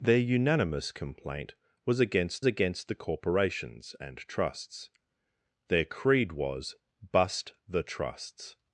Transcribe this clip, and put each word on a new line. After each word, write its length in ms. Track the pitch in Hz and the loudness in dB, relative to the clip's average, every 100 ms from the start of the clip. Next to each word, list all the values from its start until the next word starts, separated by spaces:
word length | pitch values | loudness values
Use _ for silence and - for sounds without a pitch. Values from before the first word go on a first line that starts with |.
Their 140 | 123 120 | 6 4
unanimous 720 | 120 123 131 156 90 71 - | 4 2 4 2 2 -2 -6
complaint 600 | - 71 73 67 71 - - _ _ | -8 -10 -8 -8 -8 -10 -16 _ _
was 140 | - 120 | -2 2
against 440 | 113 95 87 - | 2 2 0 0
against 420 | 131 107 92 90 - | -2 2 0 0 -8
the 60 | |
corporations 1000 | - - 80 87 92 95 - 62 55 - - | -6 -4 -2 0 2 2 -2 -10 -14 -20 -14
and 200 | 69 64 | -14 -14
trusts. 720 | - - 80 - - - - _ _ _ _ _ _ _ _ | -8 -2 -2 -2 -16 -16 -18 _ _ _ _ _ _ _ _
Their 160 | 87 | 2
creed 480 | 78 - 135 135 104 | 2 0 4 4 2
was, 420 | 76 69 67 - - _ _ 101 | -2 -4 -4 -8 -14 _ _ 2
"Bust 420 | 92 92 - - _ - | 4 4 0 -10 _ -4
the 140 | 90 | -2
Trusts." 720 | 78 - 65 - - - - - _ | -2 -6 -6 -6 -18 -16 -20 -20 _